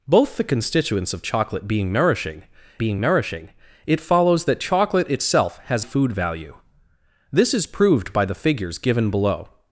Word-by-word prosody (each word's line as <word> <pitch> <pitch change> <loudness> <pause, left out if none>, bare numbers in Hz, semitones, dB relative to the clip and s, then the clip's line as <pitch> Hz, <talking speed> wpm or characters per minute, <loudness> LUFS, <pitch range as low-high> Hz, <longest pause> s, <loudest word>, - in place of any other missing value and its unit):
Both 270 +4 +4
the 230 - 0
constituents 115 - -1
of - - -8
chocolate 100 - -3
being 100 -4 -1
nourishing 80 -4 0 0.3
being 110 -3 -2
nourishing, - - 0 0.4
it 160 0 +1
follows 175 0 +3
that - - +1
chocolate 185 -3 +1
itself 135 -3 +1
has 115 -2 -2
food 130 +2 -1
value. 85 -6 -5 0.7
This 205 - +4
is 210 -10 +1
proved 200 - +2
by 100 -1 +2
the 100 - -5
figures 95 - -2
given 120 -4 +1
below. 100 -1 -1
120 Hz, 155 wpm, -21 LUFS, -, 0.7 s, Both